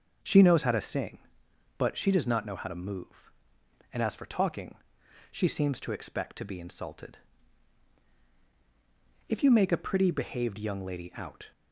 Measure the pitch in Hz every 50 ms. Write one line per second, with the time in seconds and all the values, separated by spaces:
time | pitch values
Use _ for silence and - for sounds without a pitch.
0 | _ _ _ _ _ - - 190 196 180 175 147 - 127 117 107 - - - 143
1 | 113 - - - - - _ _ _ _ _ _ _ _ _ _ 127 117 - -
2 | - 196 190 175 113 120 120 113 104 107 98 - - 92 87 87 90 101 101 92
3 | - _ - - - - _ _ _ _ _ _ _ _ _ _ - _ - 120
4 | 117 107 - - - _ - - 190 175 - 104 90 - - - _ _ _ _
5 | _ _ - - - _ - - - - - - 147 143 135 - - - 107 -
6 | - - _ 107 90 - - - 113 95 95 90 87 87 - - 95 78 - -
7 | - - - - _ _ _ _ _ _ _ _ _ _ _ _ _ _ _ _
8 | _ _ _ _ _ _ _ _ _ _ _ _ _ _ _ _ _ _ _ _
9 | _ _ _ _ _ - 220 - - 277 240 220 196 - 175 160 - - - 185
10 | 190 180 151 139 - - - 127 120 117 98 104 104 104 98 98 95 95 90 87
11 | 87 90 - - 95 76 - _ - - _ _ _ _